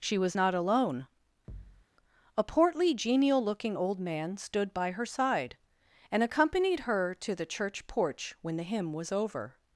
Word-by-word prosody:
She 210 - +1
was 185 0 +1
not 190 -1 +3
alone: 180 - +1 1.3
a 215 - +3
portly 335 +4 +4
genial 260 +4 +4
looking 210 -1 -3
old 185 +1 -1
man 165 +1 -4
stood 200 -1 -3
by 180 0 -1
her 240 +5 -4
side, 260 +2 0 0.6
and 210 - +3
accompanied 315 +7 +3
her 190 -6 0
to 200 +3 -5
the 165 -3 -5
church 200 +1 -5
porch - - -2
when 165 0 -4
the 170 +1 -6
hymn 195 -7 -3
was 165 +4 -6
over. 210 +2 -3
205 Hz, 160 wpm, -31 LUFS, 180-245 Hz, 1.3 s, portly